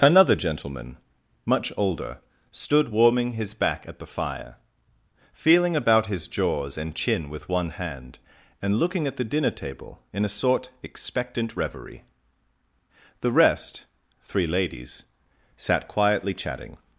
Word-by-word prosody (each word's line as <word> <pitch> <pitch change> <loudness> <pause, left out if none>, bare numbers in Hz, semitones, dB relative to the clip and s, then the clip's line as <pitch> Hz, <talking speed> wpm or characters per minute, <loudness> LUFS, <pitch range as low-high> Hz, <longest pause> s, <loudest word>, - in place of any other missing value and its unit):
Another 185 +7 +9
gentleman, 70 -7 -5 0.5
much - - +1
older, 95 -4 -1 0.3
stood 150 -4 +2
warming 120 +2 +4
his 110 -2 -3
back 110 - -1
at - - -11
the - - -11
fire, - - -6 0.8
feeling 175 +1 +4
about 110 -5 +4
his 95 -7 -3
jaws 70 0 -1
and 80 0 -4
chin 75 -2 -1
with 75 +4 -10
one 90 -2 0
hand 70 -10 -8 0.4
and 100 +2 +1
looking 170 -2 +1
at 135 - -5
the 125 - 0
dinner 145 +6 +1
table 70 -1 -10
in 100 +1 0
a 105 - +2
sort 125 +4 +2
expectant 125 -2 -3
reverie. 75 -4 -6 1.2
The - - +1
rest, - - +3 0.4
three 90 -5 -1
ladies, 80 -9 -2 0.5
sat - - +1
quietly 105 -2 +2
chatting. - - -7
105 Hz, 135 wpm, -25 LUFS, 80-125 Hz, 1.2 s, Another